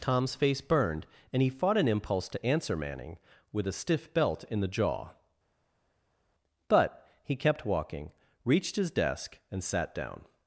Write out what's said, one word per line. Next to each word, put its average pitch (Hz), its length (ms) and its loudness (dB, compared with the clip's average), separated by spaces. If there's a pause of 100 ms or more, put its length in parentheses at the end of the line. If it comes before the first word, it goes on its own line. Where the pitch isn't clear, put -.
Tom's 131 340 0
face 139 260 0
burned 95 460 0 (240)
and 131 100 2
he 131 80 4
fought 185 280 0
an 156 100 4
impulse 104 420 0
to - 160 -8
answer 127 300 0
Manning 71 440 -8 (320)
with 104 160 -2
a 95 40 -2
stiff - 420 -4
belt 110 360 0
in 107 120 0
the 95 60 0
jaw. 82 420 -2 (1600)
But 151 380 4 (160)
he 135 140 -4
kept 151 300 0
walking, 78 460 -2 (320)
reached 165 320 2
his 185 140 0
desk - 480 -2 (120)
and 95 140 -6
sat 85 300 -2
down. 52 320 -8 (200)